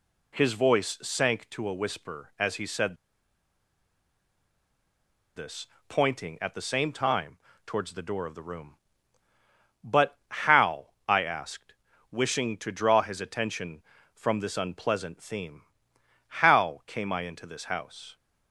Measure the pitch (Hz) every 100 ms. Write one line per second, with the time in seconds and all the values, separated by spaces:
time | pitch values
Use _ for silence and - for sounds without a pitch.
0 | _ _ _ - 139 107 131 113 92 -
1 | - - 131 113 - - 107 92 101 -
2 | - 76 76 - 101 - 101 - 104 87
3 | _ _ _ _ _ _ _ _ _ _
4 | _ _ _ _ _ _ _ _ _ _
5 | _ _ _ - 73 - - _ _ -
6 | 139 131 87 80 98 - - 131 151 -
7 | 135 120 73 - _ _ - 107 92 90
8 | 87 98 85 80 80 85 76 71 _ _
9 | _ _ _ _ _ _ _ _ 113 147
10 | 143 _ _ - - 147 98 73 69 _
11 | - 98 85 80 69 - _ _ _ _
12 | _ 110 127 - 120 107 - 95 110 110
13 | 98 92 98 - 110 - 90 78 _ -
14 | _ _ 120 107 98 - 90 87 - 104
15 | 90 85 - 110 85 73 _ _ _ _
16 | _ _ _ - 165 135 87 71 - -
17 | 101 90 87 82 85 78 - 90 - -
18 | - - _ _ _